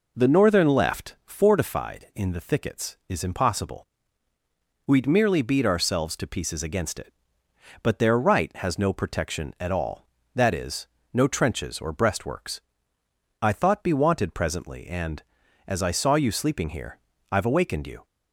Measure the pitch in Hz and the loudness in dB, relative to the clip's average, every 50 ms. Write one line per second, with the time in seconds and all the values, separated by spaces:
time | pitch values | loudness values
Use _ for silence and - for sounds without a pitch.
0 | _ _ _ 110 123 127 147 185 208 220 208 202 170 147 143 131 87 62 - - | _ _ _ 2 4 6 6 6 6 8 6 6 6 6 4 4 2 2 0 -4
1 | - - - _ _ _ - - 202 208 214 175 - - - 71 58 55 - - | -12 -18 -20 _ _ _ -2 4 4 4 6 4 2 -2 -4 -6 -6 -6 -12 -16
2 | - - _ - 101 92 87 87 - - - - - - - - - - - _ | -20 -16 _ -4 -4 -2 -2 -4 -4 -4 -4 -4 -4 -8 -10 -10 -12 -12 -12 _
3 | _ _ 92 82 - 90 87 - 131 120 101 - 92 76 60 - _ _ _ _ | _ _ -6 -6 -4 -6 -2 0 0 0 0 -2 -8 -8 -10 -16 _ _ _ _
4 | _ _ _ _ _ _ _ _ _ _ _ _ _ _ _ _ _ - 143 135 | _ _ _ _ _ _ _ _ _ _ _ _ _ _ _ _ _ 2 2 2
5 | 117 135 156 208 220 208 190 160 120 107 135 139 123 104 90 85 - - 101 85 | 4 4 4 4 4 4 2 0 0 2 0 2 2 2 2 2 0 0 0 -2
6 | 80 80 - - - 73 - 95 82 - 85 78 82 78 82 95 82 - - - | -2 -4 -6 -8 -8 -6 -6 -6 -6 -4 -6 -6 -6 -4 -4 -4 -4 -4 -8 -12
7 | - - _ _ _ _ _ _ _ _ _ _ _ - - - - 120 107 _ | -14 -16 _ _ _ _ _ _ _ _ _ _ _ -20 -20 -2 -2 -2 0 _
8 | 117 113 117 120 131 190 208 131 82 - - - - 92 82 - 101 95 92 - | 4 4 4 4 4 4 2 2 0 -2 -6 -6 -6 -4 -2 0 0 0 0 -2
9 | 101 87 - 90 80 - - - 78 69 - _ 90 87 95 90 69 53 50 - | -6 -4 -4 -6 -6 -4 -6 -8 -8 -8 -8 _ -4 -2 -2 -2 -2 -4 -8 -12
10 | _ _ _ _ _ _ _ 120 123 113 95 71 62 65 - - - _ _ _ | _ _ _ _ _ _ _ 0 2 2 2 -2 -6 -8 -10 -10 -12 _ _ _
11 | _ _ - 117 131 139 - - 156 123 - - - 62 - - - 78 78 - | _ _ 0 0 2 2 2 0 0 0 0 -2 -8 -8 -10 -8 -8 -8 -2 0
12 | 113 107 - - - 73 60 - _ - - - _ _ _ _ _ _ _ _ | 0 0 0 -2 -8 -10 -10 -10 _ -12 -12 -12 _ _ _ _ _ _ _ _
13 | _ _ _ _ _ _ _ _ - 107 107 - - 185 208 - _ 180 156 131 | _ _ _ _ _ _ _ _ -2 -2 0 2 2 2 2 0 _ 0 2 4
14 | 143 165 170 - 101 82 _ - 87 80 82 87 - - 65 62 - - 85 87 | 4 2 2 0 -2 -6 _ -2 -2 -2 -2 -6 -10 -10 -14 -14 -12 -8 -6 -6
15 | 85 80 78 71 _ _ _ _ _ _ _ _ _ - 98 85 95 87 90 - | -4 -6 -6 -8 _ _ _ _ _ _ _ _ _ -6 -4 -2 -2 -2 -2 0
16 | - 139 143 156 147 113 - - - 151 147 - 82 76 85 76 60 - - _ | 2 2 2 4 2 0 -2 -2 -2 -2 -2 -2 -6 -6 -6 -10 -12 -12 -16 _
17 | _ _ _ _ _ _ 101 98 98 120 131 175 180 - 95 76 73 71 58 57 | _ _ _ _ _ _ -2 0 0 2 0 0 0 0 -4 -6 -6 -8 -12 -16
18 | _ _ _ _ _ _ | _ _ _ _ _ _